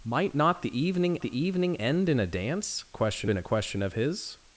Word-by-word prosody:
Might 155 Hz, -, 0 dB
not 160 Hz, +5 st, +3 dB
the -, -, -3 dB
evening 175 Hz, +2 st, +1 dB
the 125 Hz, -, -4 dB
evening 180 Hz, +2 st, +1 dB
end 160 Hz, -, +1 dB
in 135 Hz, -6 st, +4 dB
a 100 Hz, -, +2 dB
dance? 125 Hz, -, -3 dB
question 110 Hz, -1 st, -1 dB
been 105 Hz, -1 st, +2 dB
a 90 Hz, -, -5 dB
question 100 Hz, 0 st, -1 dB
of 100 Hz, -1 st, -2 dB
his. 145 Hz, -, -2 dB
145 Hz, 210 wpm, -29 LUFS, 110-180 Hz, -, in